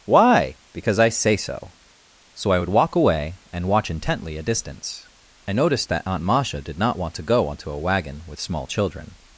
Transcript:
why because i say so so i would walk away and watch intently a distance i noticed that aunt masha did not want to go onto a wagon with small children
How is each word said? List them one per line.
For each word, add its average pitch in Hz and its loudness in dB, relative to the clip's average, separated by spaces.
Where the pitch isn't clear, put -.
why 139 6
because 101 0
i 113 6
say 110 2
so - -10
so - -2
i 90 4
would 87 0
walk 120 2
away 90 2
and 87 -4
watch 101 2
intently 80 -4
a 78 -8
distance - -8
i 101 -4
noticed 139 0
that 82 -2
aunt 90 -2
masha 104 0
did 73 -10
not 113 0
want 85 -6
to - -10
go 107 2
onto 73 -8
a 73 -6
wagon 80 -2
with 76 -14
small 73 -6
children - -4